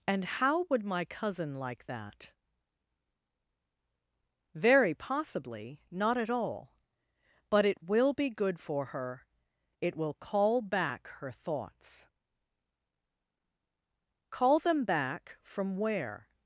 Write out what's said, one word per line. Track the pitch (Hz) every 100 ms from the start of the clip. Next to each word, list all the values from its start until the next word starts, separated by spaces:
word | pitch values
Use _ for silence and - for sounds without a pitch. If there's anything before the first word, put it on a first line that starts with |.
| -
"And | 196
how | 185 - 262 320 359
would | 254
my | 202 180
cousin | 175 - 214 185 151
like | 135 131 120
that?" | - 120 104 - - _ _ _ _ _ _ _ _ _ _ _ _ _ _ _ _ _ _ _ _ _ _
"Very | 160 214 269 208
possibly | 147 - 269 311 - 127 110 110 151 _
not | 175 214 247
at | 226
all. | 240 190 101 123 _ _ _ _ _ _ _ _
But | 208
it | 202 190
will | 170 214 269
be | 277 285
good | 220 196 175
for | - 143 135
her. | 143 127 127 _ _ _ _ _ _
It | 175
will | 156 156
call | - - 202 208 240
back | 202 196 156 120 -
her | - 139
thoughts." | - - 147 101 _ - - - _ _ _ _ _ _ _ _ _ _ _ _ _ _ _ _ _ _ _ _ _ _
"Call | - 254 311
them | 339 311
back | 220 165 131 156 - -
from | - - 196 190
where?" | 220 208 120 101 - _